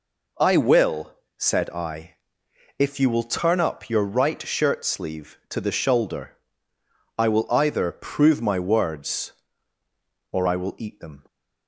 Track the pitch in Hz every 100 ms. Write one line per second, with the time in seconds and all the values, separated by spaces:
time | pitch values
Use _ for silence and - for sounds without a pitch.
0 | _ _ _ - 170 185 117 165 107 78
1 | 78 _ _ _ - 95 87 87 82 78
2 | 82 _ _ _ _ _ _ _ 139 -
3 | 135 117 117 - 170 180 156 - - 110
4 | 101 110 143 - 98 - 147 - - -
5 | 85 80 73 - _ 120 101 - - 123
6 | 101 80 67 _ _ _ _ _ _ _
7 | _ - 113 110 - 123 151 110 87 -
8 | - - 151 131 113 92 90 110 85 78
9 | 71 - - _ _ _ _ _ _ _
10 | _ _ _ 92 85 90 92 - 110 _
11 | 80 73 _ _ _ _